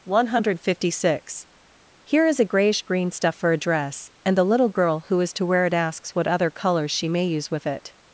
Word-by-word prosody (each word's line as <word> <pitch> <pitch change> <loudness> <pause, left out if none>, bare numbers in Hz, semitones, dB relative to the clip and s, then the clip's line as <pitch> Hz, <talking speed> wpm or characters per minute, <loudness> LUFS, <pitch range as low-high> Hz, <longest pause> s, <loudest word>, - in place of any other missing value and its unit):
(One 210 +6 +2
hundred 225 -6 0
fifty 180 -1 -1
six) - - -3 0.6
Here 310 +2 +3
is 315 -4 +2
a 235 - +5
grayish 200 +2 +2
green 185 -2 -2
stuff 165 -2 -1
for 170 - 0
a 165 - +2
dress, 150 -4 -3
and 190 0 +1
the 185 - +5
little 235 +5 +3
girl 170 -6 0
who 185 -3 +2
is 180 0 -1
to 190 - -2
wear 180 0 +3
it 175 - -1
asks 165 +1 -3
what 170 -2 0
other 175 0 +1
colors 165 -2 -1
she 165 +2 -1
may 175 +2 0
use 155 -2 -4
with 155 -1 -4
it. 140 -2 -7
180 Hz, 230 wpm, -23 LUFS, 165-195 Hz, 0.6 s, a